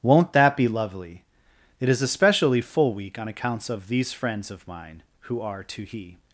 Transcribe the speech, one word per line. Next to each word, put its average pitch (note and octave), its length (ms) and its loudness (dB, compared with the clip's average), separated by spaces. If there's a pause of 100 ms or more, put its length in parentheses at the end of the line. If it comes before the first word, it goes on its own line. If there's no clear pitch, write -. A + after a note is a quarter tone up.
Won't D#3 300 6
that C#3+ 240 6
be B2+ 100 4
lovely? F#2+ 540 -6 (580)
It C3 80 -2
is B2+ 140 2
especially C#3 600 2
full B2+ 320 0
week G2 260 -12
on A2 100 -8
accounts A2+ 400 -6
of G2 200 -8
these B2+ 260 -2
friends A2 360 -6
of F#2+ 160 -14
mine, E2 360 -16 (200)
who A#2+ 200 -6
are G2 220 -8
to - 200 -14
he. F2+ 360 -14 (140)